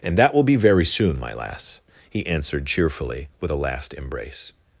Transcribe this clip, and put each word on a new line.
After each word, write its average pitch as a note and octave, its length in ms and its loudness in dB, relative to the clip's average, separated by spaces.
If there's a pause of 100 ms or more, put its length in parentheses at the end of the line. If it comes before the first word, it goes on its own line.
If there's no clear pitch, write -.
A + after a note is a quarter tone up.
"And F2 140 0
that C3+ 160 6
will C#3+ 100 4
be C#3 120 4
very G2+ 300 6
soon, D#2+ 340 2
my A#1+ 140 -8
lass," - 480 -12 (280)
he - 160 -6
answered D2+ 400 -2
cheerfully, C#2+ 640 -2 (100)
with - 120 -4
a D2+ 40 -2
last C2+ 380 -6
embrace. C2 600 -12 (260)